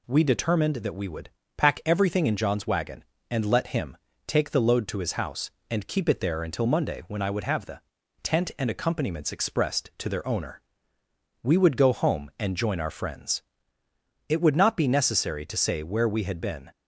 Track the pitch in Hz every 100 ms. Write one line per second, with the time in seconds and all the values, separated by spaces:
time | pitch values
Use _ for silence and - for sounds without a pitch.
0 | - 139 147 117 - 170 156 139 101 87
1 | 98 78 - _ _ - 147 - - 170
2 | 196 190 147 101 104 101 - 90 80 62
3 | _ _ _ 117 104 120 - 117 76 65
4 | _ _ - 151 147 139 117 123 110 101
5 | 87 - 85 69 - _ _ 110 - 196
6 | 175 131 92 80 82 - 117 160 131 65
7 | - 104 98 101 101 147 - - _ _
8 | _ _ - 165 180 - 127 - 170 170
9 | 123 80 76 - - - 85 - - -
10 | 104 92 - 110 71 - _ _ _ _
11 | _ _ _ _ 120 180 180 123 131 120
12 | 156 80 73 - 104 92 113 92 80 -
13 | 85 69 - - _ _ _ _ _ _
14 | _ _ _ 156 165 143 208 - 139 139
15 | - 110 - 76 76 - - 82 78 107
16 | 117 107 92 87 104 76 65 _